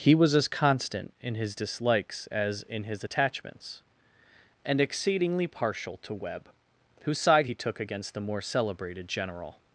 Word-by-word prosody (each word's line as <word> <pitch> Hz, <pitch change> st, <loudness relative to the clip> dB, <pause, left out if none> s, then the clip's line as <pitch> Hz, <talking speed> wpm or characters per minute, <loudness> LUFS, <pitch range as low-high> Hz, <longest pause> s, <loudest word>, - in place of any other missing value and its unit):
He 145 Hz, +2 st, +9 dB
was 160 Hz, -2 st, +6 dB
as 150 Hz, -2 st, +6 dB
constant 140 Hz, -5 st, +1 dB
in 120 Hz, -2 st, -4 dB
his 110 Hz, -2 st, -4 dB
dislikes 110 Hz, 0 st, 0 dB
as 105 Hz, -1 st, -1 dB
in 110 Hz, -2 st, -7 dB
his 105 Hz, -2 st, -7 dB
attachments; -, -, -2 dB, 0.8 s
and 140 Hz, 0 st, +1 dB
exceedingly 175 Hz, +4 st, +2 dB
partial -, -, -4 dB
to -, -, -7 dB
Webb, -, -, -9 dB, 0.5 s
whose 150 Hz, -1 st, -1 dB
side 155 Hz, -4 st, +7 dB
he 125 Hz, -, -4 dB
took 115 Hz, -1 st, -5 dB
against 100 Hz, -2 st, -6 dB
the -, -, -6 dB
more 105 Hz, 0 st, -4 dB
celebrated 95 Hz, -6 st, -3 dB
general. 85 Hz, -1 st, -5 dB
115 Hz, 155 wpm, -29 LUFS, 105-145 Hz, 0.8 s, He